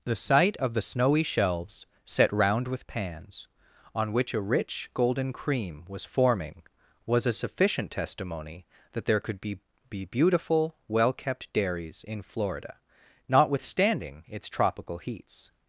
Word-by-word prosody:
The 115 - -2
sight 140 - +6
of 130 -3 -2
the 110 - 0
snowy 135 +8 +4
shelves 95 - -1 0.2
set - - +6
round 105 +4 +2
with 130 0 -6
pans, 95 -2 -8 0.5
on 110 -1 -2
which 125 +1 0
a 110 - -1
rich 100 - -2
golden 125 +2 0
cream 110 - -4
was 100 0 -4
forming, 120 - 0 0.4
was 120 +2 +1
a 120 - +3
sufficient - - +3
testimony 80 -1 -4 0.3
that - - -5
there 105 -1 +2
could 100 -2 -8
be 100 -3 -7 0.3
be 95 -3 -8
beautiful, 160 - +1
well 115 +3 +3
kept 130 0 -7
dairies 85 -5 -2
in 105 -1 -9
Florida, 100 -1 -6 0.5
notwithstanding 75 +3 +2
its - - -8
tropical 85 - -2
heats. 85 - -5
110 Hz, 140 wpm, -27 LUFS, 95-125 Hz, 0.5 s, sight